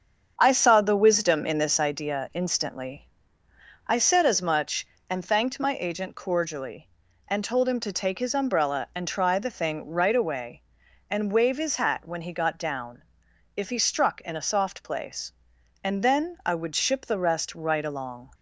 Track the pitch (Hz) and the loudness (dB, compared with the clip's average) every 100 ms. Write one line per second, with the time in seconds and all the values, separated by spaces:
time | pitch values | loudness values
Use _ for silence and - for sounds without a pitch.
0 | _ _ _ - 247 254 254 220 202 202 | _ _ _ 4 6 8 6 6 6 6
1 | 220 214 - 156 - 151 151 - 151 147 | 6 6 2 2 0 0 0 2 0 -2
2 | 147 143 135 175 180 - 151 - 131 139 | -4 -4 -4 -4 -2 -2 -4 -6 -10 -12
3 | - _ _ _ _ _ - - - 240 | -20 _ _ _ _ _ -20 -16 -2 0
4 | - 359 311 185 175 156 - - - _ | 4 4 4 2 0 0 0 -6 -8 _
5 | _ 185 - 214 254 - 277 262 180 165 | _ -6 0 0 0 -2 -4 -2 -6 -6
6 | 190 - - 175 170 147 131 131 - _ | -8 -8 -2 0 -2 -6 -10 -12 -20 _
7 | _ _ - 208 202 247 254 247 220 185 | _ _ -6 -4 0 0 2 0 -4 -4
8 | 190 185 247 277 269 180 143 139 - 180 | -4 -2 -2 -2 0 2 2 0 -4 -6
9 | 175 - 185 190 233 - 160 156 - 170 | -6 0 2 2 -2 -4 -4 -4 -6 0
10 | 185 247 175 135 120 - _ _ _ - | 2 2 0 -4 -8 -16 _ _ _ -20
11 | _ 208 208 214 247 269 311 - 180 135 | _ -4 0 2 2 0 -4 0 0 -2
12 | 165 170 170 170 165 - 160 135 120 123 | -6 -8 -8 -2 -2 -2 -4 -4 -8 -14
13 | _ _ _ _ _ - 196 240 - - | _ _ _ _ _ -8 -6 -2 -2 2
14 | 240 - - 160 - 208 196 - - 143 | 0 0 -8 -6 -2 0 -2 -6 -8 -6
15 | - - - _ _ _ _ _ 190 196 | -6 -12 -14 _ _ _ _ _ -4 0
16 | 240 277 339 339 - 170 165 - - 262 | 2 2 0 -4 -4 -2 -4 -2 -2 -2
17 | - 202 180 165 - 170 160 156 151 143 | -2 0 2 0 -4 -6 -2 -2 -2 -6
18 | 131 123 131 - | -8 -10 -16 -20